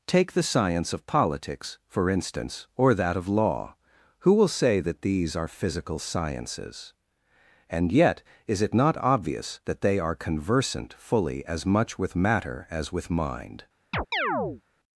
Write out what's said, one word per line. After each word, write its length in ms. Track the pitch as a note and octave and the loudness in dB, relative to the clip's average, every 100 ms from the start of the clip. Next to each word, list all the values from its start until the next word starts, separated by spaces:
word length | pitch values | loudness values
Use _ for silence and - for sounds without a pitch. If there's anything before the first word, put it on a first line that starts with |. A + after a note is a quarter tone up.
| - | 4
Take 260 | F#3 F#3 | 2 4
the 100 | F3+ | 0
science 500 | - C3 F#2+ E2+ E2 | 2 2 4 2 0
of 140 | - - | -6 0
politics, 680 | D3+ G2 D2 - C#2 - - _ | 2 2 0 -6 -10 -10 -14 _
for 220 | - F2+ | 0 2
instance, 580 | F#2+ - - B1 - - | 0 -2 -8 -8 -10 -12
or 180 | - C3 | 2 2
that 240 | G2+ F2+ F2+ | 4 0 -2
of 120 | F2+ | 0
law: 460 | G#2 G#2+ B1 G1+ - _ _ _ _ | 0 0 -2 -8 -16 _ _ _ _
who 140 | F3+ | 4
will 140 | G#3 G3 | 6 4
say 320 | - C3+ G2 | 4 2 4
that 240 | E2 D#2+ | 0 -2
these 320 | G2 F#2+ E2 | 0 0 0
are 120 | E2 D#2+ | -2 -6
physical 520 | - G2 E2+ - D#2 | -4 -4 -4 -6 -8
sciences? 920 | - F2+ D#2+ B1+ A#1+ - - - - _ _ _ _ _ _ _ _ | -4 -4 -4 -6 -8 -10 -12 -14 -18 _ _ _ _ _ _ _ _
and 160 | E2+ F2 | 0 2
yet 320 | B2+ D#3+ - _ - - | 4 4 2 _ -16 -4
is 140 | G2 | -2
it 120 | G#2 | 2
not 240 | G#2+ D3 - | 4 2 2
obvious 640 | B2 C3 D#2+ A#1 - - | 0 0 -2 -6 -8 -10
that 160 | - D#2+ | -8 -2
they 180 | G2+ G2 | 0 2
are 160 | E2 | 0
conversant 760 | E2 - D#2 D#2 B2+ - - A1+ | -4 -2 -2 0 0 0 -6 -10
fully 500 | - - A#2 D#2+ C2 | -14 -2 0 0 -4
as 200 | D2 E2 | -6 -4
much 320 | F#2 G2+ A#2 - | 2 2 2 -2
with 200 | F#2 F2 | -2 2
matter 500 | G2 A2 - B1+ - | 2 2 -2 -10 -8
as 220 | D#2+ D2 | -6 -4
with 180 | E2+ - | -6 -2
mind? 540 | E2 D2 B1 G1+ G#1 - _ _ - - - - - G4+ - _ _ _ | -2 -2 -6 -12 -16 -20 _ _ -8 -6 -4 -2 -2 -4 -8 _ _ _